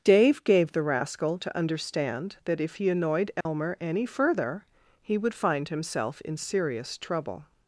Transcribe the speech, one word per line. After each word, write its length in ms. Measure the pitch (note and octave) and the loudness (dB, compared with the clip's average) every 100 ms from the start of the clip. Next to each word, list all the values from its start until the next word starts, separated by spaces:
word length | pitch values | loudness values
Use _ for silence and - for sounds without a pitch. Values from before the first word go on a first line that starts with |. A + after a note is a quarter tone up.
Dave 400 | - G3 B3+ C#4+ | 8 8 8 4
gave 280 | - F#3+ E3 | 4 4 4
the 100 | E3 | 0
rascal 560 | D3+ B2+ C#3 - D#3 | 0 -2 -2 -4 -4
to 220 | F3+ - - | -4 -6 -4
understand 800 | E3 D#3 - E3 C#3 A#2+ F#3+ - | -2 -4 -4 -4 -2 -4 -8 -10
that 160 | - E3 | -6 -4
if 140 | D#3+ | -4
he 120 | - G3 | -2 0
annoyed 460 | F3+ E3 D#3 G3+ | 0 0 0 -2
Elmer 400 | - E3 D3+ D#3+ - | -4 -4 -4 -4 -4
any 240 | E3+ F3 | -4 -2
further, 600 | A#3+ - C#4+ B3+ A#2+ F3+ _ _ _ _ | -4 0 0 2 -2 -6 _ _ _ _
he 160 | - G#3+ | -4 -2
would 180 | A#3 | -2
find 320 | - G3 D3 D3 | 0 0 0 -2
himself 540 | D#3 D#3+ - A2 C#3+ | -6 -4 -4 -4 -6
in 160 | - D#3 | -10 -8
serious 600 | - G3 D#3+ A#2 B2 - | -2 -2 -2 -4 -8 -12
trouble. 500 | - E3 D3 F2+ D3 _ | -6 -4 -4 -12 -14 _